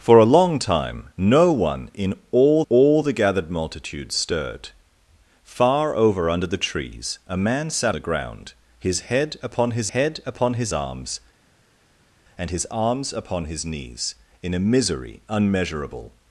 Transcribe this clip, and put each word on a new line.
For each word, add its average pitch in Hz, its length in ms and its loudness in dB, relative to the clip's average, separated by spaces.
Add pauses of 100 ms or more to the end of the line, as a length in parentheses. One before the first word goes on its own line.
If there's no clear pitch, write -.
For 117 160 8
a 110 80 10
long 165 320 4
time 65 580 -4
no 135 360 4
one 76 420 -2
in 98 220 -4 (160)
all 147 380 4
all 147 340 6
the 147 100 -2
gathered 98 380 0
multitude 78 640 -8
stirred. 71 560 -6 (760)
Far 143 540 0
over 95 340 2
under 90 160 0
the 92 180 -4
trees 58 640 -8
a 90 100 -6
man 127 340 -2
sat 107 260 -2
the 78 160 -6
ground, 62 480 -6 (240)
his 90 220 -2 (100)
head 147 320 -2
upon 120 300 -2
his 113 220 -4
head 147 320 -2
upon 123 300 -2
his 117 180 -4
arms, 65 480 -6 (1200)
and 87 120 -6
his 90 200 -6
arms 120 420 -2
upon 85 340 -6
his 80 180 -8
knees, 67 500 -8 (300)
in 90 100 -4
a 87 60 0
misery 92 680 0
unmeasurable. 80 840 -2 (200)